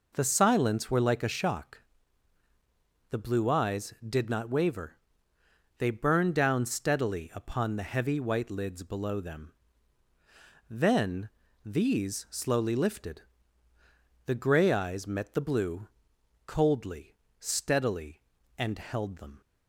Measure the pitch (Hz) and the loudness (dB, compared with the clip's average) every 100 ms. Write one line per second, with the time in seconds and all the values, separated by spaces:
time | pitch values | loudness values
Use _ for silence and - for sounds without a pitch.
0 | _ - 131 - 202 240 120 110 - 127 | _ -2 0 6 6 6 4 0 2 2
1 | 120 120 113 - 185 90 - - _ _ | 4 2 -2 0 -2 -2 -8 -20 _ _
2 | _ _ _ _ _ _ _ _ _ _ | _ _ _ _ _ _ _ _ _ _
3 | _ 117 117 120 110 156 107 101 - - | _ -8 0 2 2 2 2 -2 -6 -12
4 | 113 131 110 110 117 135 175 107 80 _ | -2 -2 0 -4 0 0 0 -2 -10 _
5 | _ _ _ _ _ _ _ _ 120 110 | _ _ _ _ _ _ _ _ -2 0
6 | 147 165 180 151 135 131 120 - - 143 | 2 4 2 2 2 2 0 -2 0 0
7 | 117 92 80 - - 127 113 107 95 131 | 0 -2 -6 -12 -8 -4 -2 -2 -4 -2
8 | 127 147 120 113 117 98 98 90 92 101 | 0 -2 0 -2 -2 -4 -6 -6 -8 -4
9 | 101 101 87 78 76 _ _ _ _ _ | -2 -4 -6 -12 -14 _ _ _ _ _
10 | _ _ _ - - - _ 113 175 233 | _ _ _ -20 -20 -20 _ 0 2 4
11 | 98 90 104 _ _ _ 110 113 247 190 | 2 -4 -8 _ _ _ -4 -2 0 0
12 | 98 104 - - - 120 113 117 190 - | -2 -6 -10 -8 0 0 2 0 0 -2
13 | 85 76 _ _ _ _ _ _ _ _ | -12 -14 _ _ _ _ _ _ _ _
14 | _ _ - 123 131 147 190 110 92 95 | _ _ -6 -2 4 6 6 4 0 -4
15 | 101 98 101 - 143 131 92 85 107 _ | -4 -4 -2 -4 0 0 0 -4 -12 _
16 | _ _ _ _ - - 151 139 101 80 | _ _ _ _ -8 2 4 4 -2 -12
17 | 71 _ _ _ - - - 139 127 87 | -14 _ _ _ -6 -4 0 2 2 -2
18 | 78 - _ _ _ - 117 104 - 117 | -8 -18 _ _ _ -6 -4 -4 -6 -4
19 | 104 90 73 71 _ _ | -4 -8 -14 -18 _ _